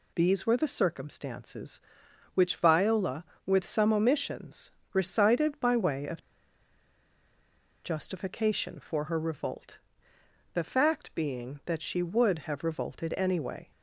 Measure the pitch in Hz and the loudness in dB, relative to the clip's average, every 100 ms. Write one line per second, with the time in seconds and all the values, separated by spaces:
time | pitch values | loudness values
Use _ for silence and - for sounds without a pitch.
0 | _ - 175 190 - 247 311 - 180 - | _ 0 2 2 2 2 0 2 0 0
1 | 147 - 135 113 - 110 131 - _ - | -10 -8 -8 -8 -10 -10 -10 -12 _ -20
2 | _ - - - 180 - 170 160 208 220 | _ -20 -4 0 0 4 4 6 4 2
3 | 170 143 - - - 190 - - 214 214 | 0 -4 -10 -14 0 0 2 2 4 4
4 | 220 294 - 139 143 - - _ _ 190 | 4 2 -2 -8 -8 -12 -14 _ _ -2
5 | 185 - 208 240 302 285 240 240 185 135 | 0 2 4 4 0 0 0 2 0 -2
6 | 143 160 _ _ _ _ _ _ _ _ | -6 -8 _ _ _ _ _ _ _ _
7 | _ _ _ _ _ _ _ _ - 156 | _ _ _ _ _ _ _ _ -6 -6
8 | - 180 190 - 220 214 - - - 151 | -4 -6 -6 0 0 0 -6 -10 -4 -4
9 | 147 165 160 151 131 - - - _ _ | -2 -2 -2 -4 -6 -6 -14 -20 _ _
10 | _ _ _ _ _ - 160 254 302 320 | _ _ _ _ _ -4 0 2 2 2
11 | - - 151 123 120 143 - 160 - 180 | -6 -2 -2 -2 -6 -8 -4 -4 -2 -2
12 | 175 214 233 160 - 143 165 160 135 - | 0 2 2 2 -4 -2 -2 -2 -6 -4
13 | 165 - 185 180 127 - - _ | -4 0 0 0 -2 -6 -12 _